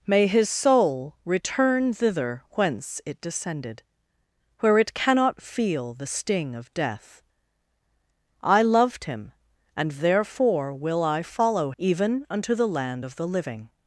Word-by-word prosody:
May 200 0 +5
his 215 +1 +3
soul 150 - +3
return 255 +8 +1
thither 150 - -2
whence 180 - -2
it 150 - -10
descended, 155 - -7 0.8
where 215 -1 +5
it 220 - +2
cannot 260 0 +2
feel 155 - -3
the 140 +3 -11
sting 160 - -2
of 120 +1 -14
death.... 130 - -6 1.2
I 200 +3 +6
loved 230 +2 +3
him 115 - -10 0.4
and 155 +1 -2
therefore 180 - +1
will 160 +5 -2
I 155 +1 0
follow 200 - 0
even 200 +9 0
unto 210 +3 -2
the 235 0 +2
land 130 - -4
of 130 0 -11
the 165 +1 -5
living. 125 -12 -6
175 Hz, 135 wpm, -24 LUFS, 140-225 Hz, 1.2 s, I